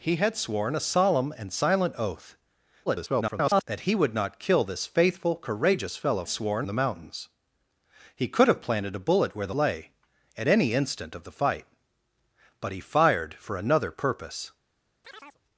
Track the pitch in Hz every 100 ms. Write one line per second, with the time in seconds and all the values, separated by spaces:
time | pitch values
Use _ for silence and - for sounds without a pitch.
0 | 160 165 208 220 - 107 107 151 - 180
1 | 196 147 135 147 98 - 151 190 180 -
2 | 107 82 - - _ _ _ _ - 98
3 | 80 131 110 101 185 196 - 104 - 208
4 | 143 110 98 - - 175 98 90 - -
5 | 180 180 170 165 - 104 160 180 92 -
6 | 147 104 87 - 107 107 123 110 131 85
7 | 82 - - _ _ _ _ _ _ _
8 | - _ 120 - 233 - - 110 101 95
9 | 92 190 120 104 95 120 147 82 - _
10 | _ _ _ - 117 214 135 120 139 -
11 | 80 87 90 - 139 85 - _ _ _
12 | _ _ _ _ _ _ 101 95 - 147
13 | 160 98 80 - - 95 107 156 107 -
14 | 135 117 80 - - _ _ _ _ _
15 | - 415 285 _ _